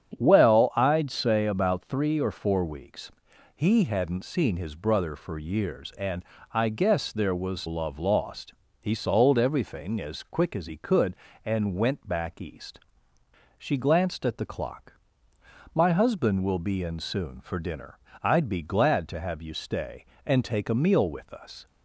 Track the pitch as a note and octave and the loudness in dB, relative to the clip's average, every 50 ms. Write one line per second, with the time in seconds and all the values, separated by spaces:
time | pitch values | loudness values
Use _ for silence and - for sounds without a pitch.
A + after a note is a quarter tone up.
0 | _ _ - - A2+ C#3+ G3 F3+ C#3 A#2 A2 A2 A#2+ - - B2+ B2 C#3 D3+ D#3+ | _ _ -6 0 4 6 8 8 8 8 8 6 6 4 2 2 2 4 2 2
1 | D#3 C3 - - - A#2+ A2 G#2+ G#2+ G#2+ G2+ F#2+ F#2+ F#2 F#2 F#2 _ _ - C3+ | 0 -4 -6 -2 0 2 2 2 2 0 0 0 0 0 0 -2 _ _ -4 -2
2 | D3 D3+ D#3 D#3 C#3 A2 F#2+ - - G#2 G2 F#2 F2+ D#2+ D#2 C#2 C2 - - - | -2 0 0 0 -2 -2 -4 -2 -2 0 2 2 0 -2 -4 -10 -14 -16 -18 -18
3 | - - - _ _ _ _ - - _ _ _ - F#3 A3+ A#3 F#3 A2+ G2+ F#2+ | -18 -18 -20 _ _ _ _ -20 -20 _ _ _ 2 2 4 4 2 2 0 0
4 | F2+ D#2+ F2+ F#2 - - - F3+ E3 A#2+ F2+ F2 F2 D#2 D2+ E2 F2+ G#2+ A2+ G2+ | 0 0 -2 -6 -6 -6 -2 0 0 0 0 -2 -4 -8 -8 -4 0 2 2 2
5 | F2+ D#2+ D2+ - - - D#2+ D#2 D#2 E2 G2 A2 G#2 F2 C2+ C2 C#2 - - - | 2 -2 -6 -8 -8 -8 -8 -8 -6 -4 -2 -2 -2 -2 -6 -8 -14 -16 -10 -6
6 | G2 G2 F2 F2+ - - - - - _ - A#2 A2+ A2+ A2 A2+ F3 G#3+ G#3 D3 | -4 -4 -4 -6 -8 -12 -20 -20 -20 _ -2 -2 -2 -2 0 0 2 2 2 0
7 | - - - G#2+ G#2 F#2+ F#2 F2+ F#2 F#2 F#2+ F2 - E2 E2 E2 D#2+ D#2 C#2 D2+ | -2 -6 -2 0 0 0 0 0 -2 -4 -4 -6 -6 -6 -4 -4 -4 -4 -4 -2
8 | E2 F#2+ G#2+ G#2+ G#2 A2+ - - - - - _ _ _ _ _ _ G#2 A2 - | 0 2 2 2 0 -4 -12 -14 -18 -20 -20 _ _ _ _ _ _ -4 -4 -2
9 | - - F#2 G#2+ B2 C#3 C#3 A#2+ A#2 C#3 D#3 C#3+ A2 - - C#2 C#2 F2+ A2+ G#2 | -2 0 4 4 6 6 6 4 2 2 0 -2 -4 -4 -8 -10 -6 -6 -6 -4
10 | D2+ D2+ D#2 - - _ - - F3 E3+ - G2+ E2 E2 D#2 - - - F#3 F3 | -6 -8 -10 -12 -14 _ -2 -2 -2 -2 -2 -8 -8 -8 -12 -12 -4 0 2 2
11 | A2 F#2 F2+ _ - - - - _ G#2+ A2 A2 G#2+ G2+ F2+ F2+ A2 B2 C#3+ - | 2 0 -2 _ -20 -20 -20 -10 _ -2 0 0 0 0 0 0 0 0 0 -4
12 | _ - F2 E2+ E2 E2 _ - F#2 C#2 D2+ - - - _ - _ _ _ _ | _ -4 -4 -4 -4 -6 _ -10 -12 -12 -12 -16 -18 -18 _ -20 _ _ _ _
13 | _ _ _ _ _ _ _ _ _ _ _ _ - - D3 C3 A#2+ C#3 D#3 F3 | _ _ _ _ _ _ _ _ _ _ _ _ -4 -4 -4 0 2 4 4 4
14 | F#3 F3+ - - - B2 - - - - - - D#2 B1 - - _ - _ _ | 4 0 -2 -2 -4 -4 -2 -2 -8 -6 -4 -8 -6 -8 -8 -14 _ -20 _ _
15 | _ _ _ _ _ _ _ _ _ - - - - - - D#3 E3+ F3+ E3 F3+ | _ _ _ _ _ _ _ _ _ -20 -20 -20 -20 -6 0 2 2 4 4 4
16 | A3 B3+ A3+ E3 - A2 G2 F#2+ F#2 G2 F#2+ F2+ E2 G#2 G2 F#2 F2+ E2+ E2 E2 | 4 2 2 2 2 2 2 2 2 2 0 0 0 -2 -2 -2 -2 -4 -4 -6
17 | - - - G#2 F2 C#2 C2 - - - G2 F2 D#2+ F2+ D#2+ C#2+ - - - _ | -8 -4 -4 -4 -4 -4 -8 -14 -8 -6 -6 -4 -2 -4 -6 -6 -10 -16 -18 _
18 | _ - - - - G2+ C3 F3 D#3 A2 G2 F2 D#2 D#2 F#2+ G2+ B2+ D3+ C#3+ F#2+ | _ -20 -16 -4 0 2 2 2 2 0 -4 -4 -4 -2 2 2 4 4 2 0
19 | E2+ - - D#2+ E2+ F#2 E2 D2 D#2+ D#2 D#2 - - - A2 F2+ D2 B1 A#1+ - | -2 -4 -8 -6 -4 -6 -6 -6 -8 -10 -10 -10 -8 -4 -4 -4 -4 -6 -10 -16
20 | - _ _ _ _ - C#3 B2+ A#2 - A#2 G#2 G2 - A2+ B2 D3+ F#3+ G3+ D3 | -20 _ _ _ _ 2 2 2 2 0 -2 -2 0 0 0 2 2 4 4 4
21 | G#2 E2 C#2+ C2 - _ - - - - - - - _ _ _ | 2 0 -2 -8 -12 _ -16 -16 -16 -18 -18 -20 -20 _ _ _